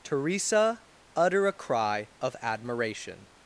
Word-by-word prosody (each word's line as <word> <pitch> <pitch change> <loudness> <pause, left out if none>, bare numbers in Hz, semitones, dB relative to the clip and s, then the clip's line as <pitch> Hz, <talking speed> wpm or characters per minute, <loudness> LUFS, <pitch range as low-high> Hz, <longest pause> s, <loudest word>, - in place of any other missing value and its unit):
"Teresa 205 +9 +2 0.3
utter 185 +4 +4
a 195 - +2
cry 105 - -1
of 130 - -3
admiration. 115 -1 -5
140 Hz, 105 wpm, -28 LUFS, -, 0.3 s, utter